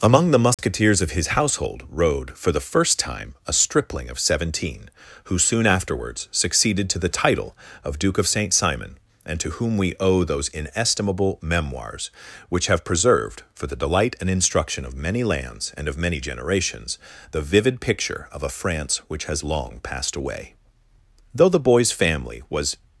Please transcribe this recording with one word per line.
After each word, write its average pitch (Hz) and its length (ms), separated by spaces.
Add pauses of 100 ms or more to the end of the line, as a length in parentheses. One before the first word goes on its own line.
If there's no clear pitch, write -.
Among 143 280
the 131 80
musketeers 107 640
of - 80
his 90 160
household 92 600
rode, 73 480
for - 160
the 80 80
first - 380
time, 53 380 (100)
a - 80
stripling - 560
of 62 80
seventeen, 80 720 (360)
who 95 120
soon 113 300
afterwards 65 640
succeeded 95 580
to - 100
the 90 100
title - 460 (280)
of 69 160
Duke 95 180
of 98 100
Saint 104 240
Simon, 62 460 (300)
and 80 120
to 82 120
whom 113 260
we 92 220
owe 92 240
those 73 240
inestimable 98 960
memoirs 69 680 (400)
which 87 160
have 90 180
preserved, 85 600 (100)
for - 140
the 69 80
delight 80 440
and 90 80
instruction 87 580
of 64 100
many 90 280
lands 64 540
and 76 100
of 76 120
many 85 200
generations, 65 760 (320)
the 80 120
vivid 107 380
picture - 520
of - 100
a 71 80
France 80 580
which 78 180
has 76 180
long 65 400
passed - 320
away. - 400 (760)
Though 143 180
the 180 100
boy's 120 320
family 62 580
was 73 260 (240)